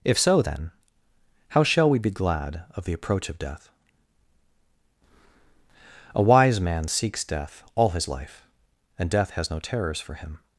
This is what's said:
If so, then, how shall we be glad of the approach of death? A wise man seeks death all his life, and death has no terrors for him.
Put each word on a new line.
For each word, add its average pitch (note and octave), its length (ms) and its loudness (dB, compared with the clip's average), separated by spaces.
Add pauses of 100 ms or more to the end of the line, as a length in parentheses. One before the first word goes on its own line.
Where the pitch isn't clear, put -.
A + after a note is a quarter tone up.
If B2+ 140 2
so, F3+ 240 4
then, D#2 300 -6 (760)
how D3+ 140 2
shall D#3 260 4
we C3+ 100 4
be G#2+ 120 0
glad E2 520 -4 (120)
of G2 100 -8
the F2 80 -4
approach F#2+ 360 -4
of D#2+ 100 -12
death? C#2+ 300 -12 (2500)
A - 80 2
wise B2 380 6
man E2 280 -2
seeks - 380 -4
death - 400 -8 (120)
all A2+ 140 4
his E2+ 180 -4
life, C#2 400 -10 (500)
and F2 120 -2
death G#2 220 0
has E2 180 -6
no D#2+ 100 -6
terrors F2 400 -4
for - 160 -14
him. D#2 240 -14 (180)